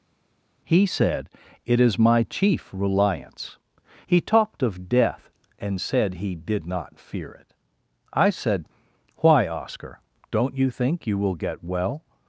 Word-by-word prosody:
He 180 Hz, +5 st, +5 dB
said, 185 Hz, -, 0 dB, 0.4 s
"It 120 Hz, 0 st, +3 dB
is 120 Hz, -4 st, +4 dB
my 115 Hz, +1 st, +6 dB
chief 195 Hz, -, 0 dB
reliance." 95 Hz, -7 st, -1 dB, 0.5 s
He 175 Hz, -, +4 dB
talked 220 Hz, -5 st, +2 dB
of 90 Hz, -7 st, -2 dB
death, 125 Hz, +1 st, +1 dB, 0.3 s
and 100 Hz, -2 st, -4 dB
said 105 Hz, -7 st, 0 dB
he 95 Hz, 0 st, -5 dB
did 85 Hz, +1 st, -4 dB
not 90 Hz, -3 st, -6 dB
fear -, -, -9 dB
it. -, -, -25 dB, 0.6 s
I 195 Hz, +7 st, +4 dB
said, 105 Hz, -, -2 dB, 0.5 s
"Why, -, -, +5 dB
Oscar, -, -, -9 dB, 0.3 s
don't 125 Hz, +5 st, 0 dB
you 135 Hz, 0 st, +2 dB
think 130 Hz, +3 st, -2 dB
you 100 Hz, -2 st, 0 dB
will 100 Hz, -2 st, 0 dB
get 80 Hz, -, -6 dB
well?" 90 Hz, -, -3 dB
110 Hz, 140 wpm, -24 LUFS, 95-135 Hz, 0.6 s, my